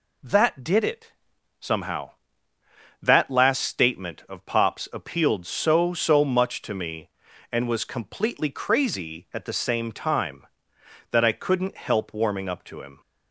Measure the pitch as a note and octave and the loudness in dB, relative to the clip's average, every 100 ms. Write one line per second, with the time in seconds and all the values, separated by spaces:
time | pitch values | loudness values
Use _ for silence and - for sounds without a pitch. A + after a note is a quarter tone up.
0 | _ _ B2+ G3+ A#3 - B2+ G3+ G#3 - | _ _ 0 4 4 0 0 0 0 -6
1 | - _ _ _ _ _ - G#2+ F2+ E2 | -16 _ _ _ _ _ -2 -2 0 -6
2 | C#2 _ _ _ _ _ _ _ - _ | -6 _ _ _ _ _ _ _ -20 _
3 | A#2+ C#3+ - B2+ C3 C3+ - - B2+ - | 4 4 4 4 4 2 -6 0 0 0
4 | F#2 D#2+ - F#2+ - A2+ G2 - - A2 | -10 -10 -14 -14 -2 2 2 0 -10 -10
5 | - E3+ D3+ G2+ F2 - E3 D#3+ F3 E3 | -8 0 0 0 -4 -4 2 2 2 -2
6 | - D3 D3 B2 B2 - - G2 E2 D#2+ | 2 4 4 2 2 -4 -8 -6 -6 -8
7 | D#2 _ _ - _ A#2+ A#2+ A2+ - B2 | -14 _ _ -20 _ -2 0 -2 -2 -6
8 | G#2+ - A#3+ - D3+ - - B3 C4 G#2 | -8 -2 -4 -2 -6 -4 0 2 2 -2
9 | D#2+ D#2+ _ A2+ - - - A#2 A#2 - | -8 -10 _ -8 -6 -4 -2 -2 -4 -4
10 | D#3 C#3+ E2 C#2 _ _ _ _ - - | -2 0 -2 -8 _ _ _ _ -20 -20
11 | _ A#2 A#2 A2 - F3+ F#3+ - - A2+ | _ 2 4 0 0 0 0 -6 0 0
12 | - G#2+ A2 G2+ F#2+ F2+ - D#2+ C#2 C2+ | 0 0 0 0 -4 -6 -8 -14 -14 -18
13 | _ _ _ | _ _ _